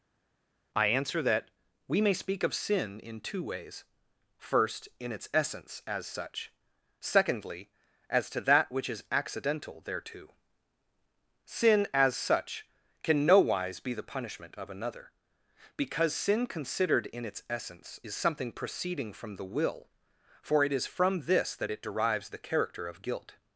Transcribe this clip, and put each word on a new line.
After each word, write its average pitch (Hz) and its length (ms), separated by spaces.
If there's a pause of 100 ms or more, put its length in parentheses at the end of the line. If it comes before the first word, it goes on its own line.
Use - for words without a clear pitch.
(760)
I 107 120
answer 139 360
that, 113 280 (360)
We 180 140
may 208 120
speak 190 300
of 151 120
sin 110 460
in 113 200
two 185 220
ways: 90 420 (540)
first, - 500 (100)
in 123 140
its - 180
essence, - 560
as 98 200
such; - 440 (480)
secondly, 101 720 (400)
as 123 220
to 127 100
that 143 300
which 127 180
is 110 220
accidental 123 720
thereto. 90 500 (1120)
Sin 214 480
as 135 240
such - 500 (360)
can 151 240
nowise 107 540
be 127 120
the 107 180
punishment 107 440
of 98 160
another. 98 420 (640)
Because 151 380
sin 226 320
considered 147 600
in 120 180
its - 260
essence - 520
is 107 120
something 147 380
proceeding 131 640
from 107 220
the 98 80
will, 101 440 (540)
for 147 220
it 143 80
is 131 140
from 185 360
this 135 340
that 107 160
it 107 120
derives 107 480
the - 140
character 107 440
of 87 140
guilt. 117 340 (180)